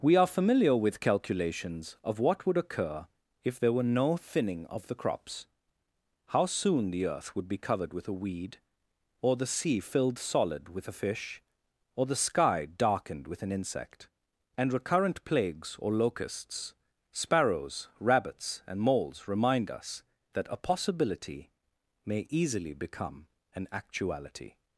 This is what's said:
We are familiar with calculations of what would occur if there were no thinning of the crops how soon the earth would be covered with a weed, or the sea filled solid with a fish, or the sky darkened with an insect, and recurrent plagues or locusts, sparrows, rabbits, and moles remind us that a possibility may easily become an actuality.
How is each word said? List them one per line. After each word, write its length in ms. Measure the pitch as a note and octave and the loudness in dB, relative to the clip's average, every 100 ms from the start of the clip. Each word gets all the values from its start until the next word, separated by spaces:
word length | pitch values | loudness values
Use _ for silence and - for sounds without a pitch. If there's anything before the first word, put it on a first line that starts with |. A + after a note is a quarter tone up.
We 120 | C#3+ | 8
are 100 | F3+ | 8
familiar 500 | F3+ - F#3+ C4 F3 | 6 4 4 6 6
with 240 | B2 G#2+ - | 6 4 2
calculations 960 | B2 G2+ - F#2+ E2+ E2 F2+ E2 D#2 - | 2 2 2 0 0 -2 -6 -8 -10 -8
of 140 | - A2 | -6 0
what 300 | C3 F#3+ - | 0 2 0
would 100 | F3 | 0
occur 480 | - - E2+ D#2 E2+ _ _ _ | -2 -4 -4 -4 -12 _ _ _
if 160 | C3+ B2 | -6 2
there 160 | A#2+ | 2
were 180 | A#2+ B2 | 4 2
no 240 | A#2+ C#3 | 2 2
thinning 500 | E3+ - E3 G#2+ E2+ E2 | 0 -2 -2 0 -4 -8
of 200 | A2 - | -10 -8
the 80 | |
crops 520 | B2+ F#2+ - - - - _ _ _ _ _ _ _ _ | -4 -2 -4 -8 -14 -16 _ _ _ _ _ _ _ _
how 180 | C3+ | 0
soon 460 | F3+ - G3+ D#3 G2 | 2 0 2 2 0
the 140 | F2+ | 0
earth 300 | F2+ C#2+ - | -2 -4 -6
would 140 | G2+ F#2 | -8 -4
be 80 | G2 | -6
covered 340 | - G#2+ E2 | -2 -2 -2
with 160 | F2+ - | -6 -6
a 60 | |
weed, 460 | F#2 G2+ F2 F#2+ - _ _ _ _ _ _ | -6 -4 -6 -8 -12 _ _ _ _ _ _
or 120 | B2+ | 0
the 120 | B2+ C3 | 2 0
sea 320 | - F3 A2 | -2 0 0
filled 400 | - C#3 C3 B2 | 2 2 2 0
solid 500 | - D3+ F#2+ D2 C#2 | 0 2 2 -2 -8
with 180 | F2+ - | -10 -10
a 60 | |
fish, 480 | - G2+ A2 - - _ _ _ _ _ | -4 -4 -4 -8 -14 _ _ _ _ _
or 100 | - | -4
the 180 | C3 C3+ | -2 0
sky 440 | - - D#3 F2 D2+ | 0 4 4 2 -4
darkened 600 | F2 A2+ G2 - D#2 C#2 | 2 2 2 -2 -10 -8
with 140 | E2+ | -6
an 100 | G2 | -4
insect, 580 | G2 F#2 - - - - _ _ _ _ | -4 -4 -8 -10 -16 -20 _ _ _ _
and 160 | - B2+ | -4 0
recurrent 540 | B2+ - F3 G3 D#3+ | -2 2 2 2 -2
plagues 500 | - D3+ F#2 D#2 - - | 0 0 0 -4 -12 -6
or 120 | G#2+ | 0
locusts, 840 | A2 A#2 - C2+ - - - - _ _ _ _ | 2 2 0 -8 -10 -12 -12 -12 _ _ _ _
sparrows, 760 | - - E3 C3 E2 C#2 - - _ | -10 2 4 4 2 -4 -12 -16 _
rabbits, 640 | G#2 B2+ G2 - - - - | 4 4 2 -10 -10 -10 -8
and 120 | F#2+ | 0
moles 480 | A2+ C3 D2+ C2 - | 4 4 0 -8 -4
remind 440 | G2+ B2 C3 G2+ | 0 2 2 0
us 320 | B1 - - _ _ _ | -8 -12 -14 _ _ _
that 140 | - - | -6 -4
a 60 | G2+ | -6
possibility 920 | - F3+ - E3+ B2+ E2+ - C#2+ - _ _ _ _ _ | -2 0 0 0 0 -2 -8 -12 -14 _ _ _ _ _
may 220 | - G#2 - | -4 -4 -2
easily 460 | D#3 E3+ A2 E2 | -2 0 -2 -6
become 520 | D2 E2+ - F2+ C#2 D#2 _ _ | -8 -10 -6 -8 -8 -20 _ _
an 120 | - F#2+ | -10 -8
actuality. 840 | G2 - - F#2+ D2+ C#2+ - A#1 _ _ | -8 -8 -6 -4 -4 -8 -14 -18 _ _